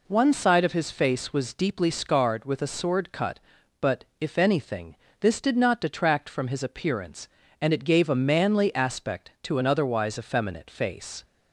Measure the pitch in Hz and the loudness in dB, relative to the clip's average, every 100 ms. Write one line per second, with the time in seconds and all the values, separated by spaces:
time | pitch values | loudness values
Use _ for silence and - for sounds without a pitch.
0 | _ 208 277 277 190 175 175 170 151 - | _ 4 4 4 4 4 4 -2 -6 0
1 | 139 127 - 143 123 - 190 - 170 - | 0 0 -2 -4 -4 -2 -4 0 -2 -2
2 | - 147 120 110 135 139 143 - 175 180 | 0 2 2 0 -4 -4 -4 -4 -2 -2
3 | 180 - 107 - _ _ _ _ 139 123 | -4 -4 -6 -6 _ _ _ _ 0 0
4 | - _ 156 - 196 180 - 92 85 - | -6 _ -6 0 2 2 -2 -10 -10 -20
5 | _ _ 208 220 269 240 247 233 151 - | _ _ 0 2 -2 2 2 2 -4 -2
6 | 165 147 - - 127 135 131 - 175 113 | 0 0 -2 -6 -4 -4 -6 -4 -4 -4
7 | 87 - - _ _ _ 156 151 139 165 | -6 -16 -20 _ _ _ 0 0 4 4
8 | 160 127 135 156 196 214 202 - 131 - | 4 2 2 2 2 2 0 0 -4 -4
9 | - 92 - _ - 143 127 143 135 117 | -8 -8 -12 _ -4 0 2 0 0 0
10 | 107 120 - 127 104 85 - - 110 101 | -2 -6 -4 -2 -2 -8 -16 -6 -6 -4
11 | - - - _ _ | -14 -16 -18 _ _